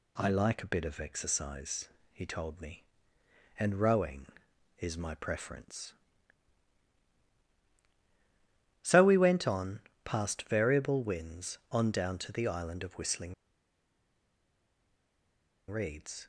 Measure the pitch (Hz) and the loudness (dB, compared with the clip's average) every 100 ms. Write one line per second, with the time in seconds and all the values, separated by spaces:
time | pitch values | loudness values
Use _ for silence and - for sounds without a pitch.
0 | _ - 101 98 107 - 95 90 78 - | _ -2 2 4 2 0 -2 -2 -2 -6
1 | 76 - - - 73 69 - - - _ | -8 -8 -4 -4 -4 -10 -8 -10 -10 _
2 | _ - 90 - 80 76 78 82 _ _ | _ -12 -8 -6 -8 -8 -14 -14 _ _
3 | _ _ _ _ _ - 107 98 110 113 | _ _ _ _ _ -4 -2 2 4 4
4 | 80 67 67 - _ _ _ _ 87 82 | 2 -6 -16 -20 _ _ _ _ -6 -4
5 | 82 78 - 80 - 62 - - - - | -6 -6 -6 -6 -6 -14 -14 -14 -14 -16
6 | _ _ _ _ _ _ _ _ _ _ | _ _ _ _ _ _ _ _ _ _
7 | _ _ _ _ _ _ _ _ _ _ | _ _ _ _ _ _ _ _ _ _
8 | _ _ _ _ _ _ _ _ - 175 | _ _ _ _ _ _ _ _ 6 8
9 | 190 190 180 180 - 95 92 101 - _ | 10 8 8 6 2 0 -2 -8 -14 _
10 | - 110 101 - - 110 117 139 139 139 | -4 -2 -2 -4 0 2 4 2 2 -2
11 | 110 87 80 82 90 - _ 117 113 101 | 0 -4 -6 -12 -12 -12 _ 0 2 2
12 | 90 90 - 113 117 87 85 90 92 - | -2 -4 -6 -4 -2 -2 -6 -6 -8 -8
13 | 117 - 90 92 _ _ _ _ _ _ | -6 -6 -8 -12 _ _ _ _ _ _
14 | _ _ _ _ _ _ _ _ _ _ | _ _ _ _ _ _ _ _ _ _
15 | _ _ _ _ _ _ - 110 92 76 | _ _ _ _ _ _ -8 -4 -4 -6
16 | - - | -12 -14